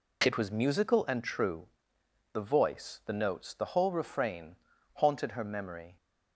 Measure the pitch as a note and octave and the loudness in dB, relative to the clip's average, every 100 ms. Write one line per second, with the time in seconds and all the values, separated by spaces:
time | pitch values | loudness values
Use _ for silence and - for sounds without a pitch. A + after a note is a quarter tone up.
0 | _ _ C3 B2 G2+ G#2+ C3+ D3 G#3 A3+ | _ _ 0 2 -2 0 2 2 4 2
1 | - B2 - - G#2 E2 - _ _ _ | 2 -2 -4 0 0 -2 -12 _ _ _
2 | _ _ _ A2 G#2 C#3+ F2+ C#2+ - - | _ _ _ -8 2 4 4 2 -12 -12
3 | - G#2 G#2 F2+ - - G2+ F3+ F#3+ E3+ | -6 -2 0 -2 -10 -6 0 2 2 0
4 | D3+ - A#2+ F2 D#2+ F2 _ _ _ - | -4 -2 -2 -2 -12 -18 _ _ _ 2
5 | D3 C#3+ B2 A2 G#2 G#2 F#2+ E2+ E2+ F2+ | 2 4 -4 -4 -4 -4 -6 -10 -14 -20
6 | _ _ _ | _ _ _